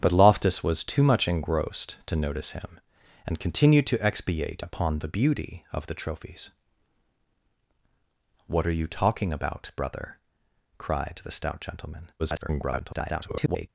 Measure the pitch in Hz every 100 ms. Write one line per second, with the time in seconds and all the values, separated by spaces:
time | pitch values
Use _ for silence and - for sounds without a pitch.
0 | 92 90 101 101 95 - 82 82 - -
1 | 143 120 - 87 - 80 - - - -
2 | - 80 73 73 - - - 82 _ _
3 | _ - - 85 90 - 147 147 139 123
4 | 104 - - 80 76 80 85 - 82 78
5 | 78 98 143 151 - 85 _ 76 - -
6 | - 78 - - - _ _ _ _ _
7 | _ _ _ _ _ _ _ _ _ _
8 | _ _ _ _ - 82 85 82 80 -
9 | 98 - 92 76 73 - - - 67 -
10 | - - _ _ _ _ _ _ - 73
11 | 71 - - - 76 78 - 80 76 80
12 | 82 _ 80 - - 73 67 64 - -
13 | - 80 - - - 85 85